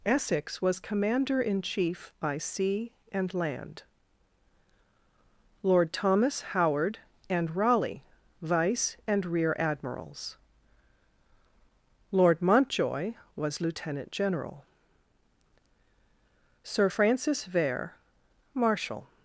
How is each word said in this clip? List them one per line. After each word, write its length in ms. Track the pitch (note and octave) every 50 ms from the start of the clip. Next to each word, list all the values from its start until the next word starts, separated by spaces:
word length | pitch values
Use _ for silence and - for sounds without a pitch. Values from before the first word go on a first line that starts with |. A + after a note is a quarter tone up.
| -
Essex 600 | G3 B3 C#4+ - - F3 D3 - - - - -
was 160 | F#3 F3+ -
commander 600 | - - G#3+ G3+ G3+ G#3 A#3 C4 C4+ B3+ C4+ C4
in 200 | - - G3 G3
chief 500 | F3+ - - G#3+ F3+ E3 F3+ - - - _ _
by 200 | - D3+ C#3+ D#3
sea 520 | - - - - F#3+ G3 G3 G#3 A#3 A#3 _ _ _ _
and 240 | - G3 F#3+ F3+ F#3+
land; 480 | F3+ E3+ D3+ B2+ B2+ - - D#3 - - _ _ _ _ _ _ _ _ _ _ _ _ _ _ _ _ _ _ _ _ _ _ _ _ _ _ _ _ _ _ _ _ _ _ _
lord 320 | - F#3+ F#3 F3+ E3+ E3 -
Thomas 480 | - - G3 F#3+ G#3 A3+ C#4+ - -
Howard 560 | - - - F#3+ F3 D#3+ C#3+ C#3+ D#3 G3+ A3 - - _ _ _ _ -
and 260 | F#3 F3 E3+ D#3+ D#3+
Raleigh 460 | F#3 G#3 A#3+ B3 A3 D3 - - - - _ - _ _ _ _ _
vice 560 | E3 D#3 F3 E3 E3 F#3 B3 A#3+ - - - - _
and 220 | - G#3 G3+ F3
rear 280 | F3 E3+ E3+ D#3+ D#3+ - -
admirals; 760 | E3 D#3 D3+ - - B2+ B2 - E3 D3 C#3+ - - - - _ _ _ _ _ _ _ _ _ _ _ _ _ _ _ _ _ _ _ _ _ _ _ _ _ _ _ _ _ _ _ _ _ _ _
lord 300 | - F#3+ F#3 F3 E3 D#3+
Montjoy 720 | F3 F3+ G3+ B3+ C4+ - - - D#3 A#2+ B2 C3+ D#3+ A3 A#3 - - _ _
was 260 | - D3+ D3+ C#3+ -
lieutenant 500 | E3+ E3 E3 - - D#3+ C#3+ C#3+ - -
general; 540 | - - G3 G3 F3+ D3 - - C#3+ C#3+ - _ _ _ _ _ _ _ _ _ _ _ _ _ _ _ _ _ _ _ _ _ _ _ _ _ _ _ _ _ _ _ _ _ _ _ _ _ _ _ _
sir 260 | - - - G3+
Francis 600 | F#3+ - - G#3 G#3+ B3 B3+ - D4+ D4 - -
Vere, 500 | F#3 F3 F3 D#3 C3+ B2 - - E3 - _ _ _ _ _ _ _ _ _ _ _ _
marshal. 540 | C4 A#3+ A3+ G#3+ - - - A2 - C3+ _ _ _